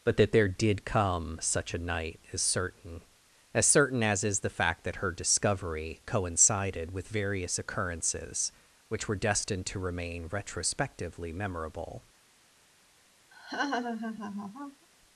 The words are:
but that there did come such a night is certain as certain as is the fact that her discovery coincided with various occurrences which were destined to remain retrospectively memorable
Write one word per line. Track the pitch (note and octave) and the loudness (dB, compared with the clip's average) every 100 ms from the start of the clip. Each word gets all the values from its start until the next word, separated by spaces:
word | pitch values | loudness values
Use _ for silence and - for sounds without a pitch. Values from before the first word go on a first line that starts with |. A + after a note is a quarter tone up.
but | - A2+ | 2 4
that | G#2 | 6
there | A2+ G2+ | 8 4
did | F#2 A2 G2 | 4 2 2
come | - A#2 G2 F2 D#2+ D#2+ | 2 2 2 0 -4 -4
such | - E2 - | 0 0 -2
a | F2 | -6
night | E2+ E2+ D#2+ - - | -2 -4 -4 -10 -8
is | F#2 | -2
certain | - - F#2 - F2+ E2 - _ _ _ _ | 0 2 -2 -6 -14 -14 -16 _ _ _ _
as | - - | 4 6
certain | D#3+ C3+ B2+ | 6 6 4
as | A2 G2+ | 2 2
is | A2 G2 | 2 0
the | G#2 | -2
fact | - E2+ E2 | 0 0 0
that | F2+ - | -6 -2
her | F#2+ | -4
discovery | E2+ F#2 - G#2+ G2 F2+ D#2 D#2+ - - | -2 0 2 2 0 -2 -6 -6 -10 -2
coincided | A2+ F2+ E2 - G#2 G2 E2+ E2 | -2 0 4 6 6 -2 -4 -6
with | F#2 - | -6 -4
various | G#2 G2 G2 F2 - | -2 -2 -2 -2 -4
occurrences | - - F#2 E2 - D#2+ - - - - - _ _ | -4 -4 -2 0 -2 -2 -6 -4 -4 -6 -20 _ _
which | A2 - | -4 -2
were | |
destined | G2 G#2+ G#2 - F#2+ F#2 | 0 2 2 0 -4 -2
to | G2 | -4
remain | F#2 F2 E2+ E2+ E2 | -4 -4 -4 -6 -6
retrospectively | G2+ - - - - C#3 - E2+ - E2+ | -6 -6 -4 -4 -2 -4 -4 -8 -6 -8
memorable | E2 G#2 E2+ D#2+ E2 D#2+ - - _ _ _ _ _ _ _ _ _ _ _ _ - - D#4+ C#4+ B3+ A#3+ A3+ A3+ G#3 G#3 G3+ G3+ A#3+ C#4+ C#4 _ _ _ | -4 -4 -4 -6 -8 -10 -12 -18 _ _ _ _ _ _ _ _ _ _ _ _ -20 -10 -4 -2 -2 -2 -6 -8 -8 -10 -10 -10 -12 -14 -16 _ _ _